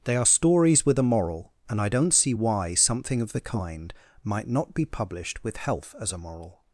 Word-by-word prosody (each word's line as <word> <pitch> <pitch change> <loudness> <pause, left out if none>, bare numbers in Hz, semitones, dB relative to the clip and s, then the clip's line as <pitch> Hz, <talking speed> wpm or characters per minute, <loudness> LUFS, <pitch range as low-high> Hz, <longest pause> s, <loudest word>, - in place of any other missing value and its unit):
They 120 - -1
are 125 -1 -1
stories 165 -1 +6
with 140 -1 +2
a 135 - +2
moral, 95 -8 -2 0.2
and 110 -3 -4
I 105 - -1
don't 145 +10 0
see 135 - +6
why 110 -6 -2
something 120 +7 +2
of 110 -2 -6
the - - -5
kind 85 -7 -9 0.3
might 105 +1 -5
not 135 +6 -3
be 160 -2 -2
published 90 - -9
with - - -8
health - - -6
as 105 -4 -4
a - - -11
moral." 85 0 -17
110 Hz, 215 wpm, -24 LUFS, 90-130 Hz, 0.3 s, stories